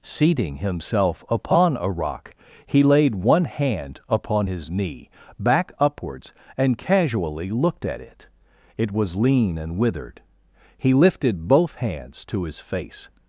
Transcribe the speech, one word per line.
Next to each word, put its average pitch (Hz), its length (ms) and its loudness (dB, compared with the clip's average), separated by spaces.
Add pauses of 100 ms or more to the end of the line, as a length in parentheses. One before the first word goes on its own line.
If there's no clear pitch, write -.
Seating 123 540 0
himself 92 720 -2
upon 160 480 2
a 92 120 -4
rock, 80 440 -6 (320)
he 143 160 2
laid 143 320 4
one 123 320 2
hand 98 640 -6
upon 107 380 0
his 85 240 -6
knee, 85 400 -4 (280)
back 127 400 0
upwards, 82 540 -4 (240)
and 131 220 2
casually 95 720 0
looked 135 340 -2
at 65 160 -4
it. - 280 -20 (500)
It 107 140 -2
was 101 240 -2
lean 113 420 2
and 80 200 -6
withered. 85 440 -2 (560)
He 131 160 2
lifted 127 560 2
both 160 260 4
hands 76 500 -6
to 95 180 -4
his 78 160 -6
face. - 500 -8 (180)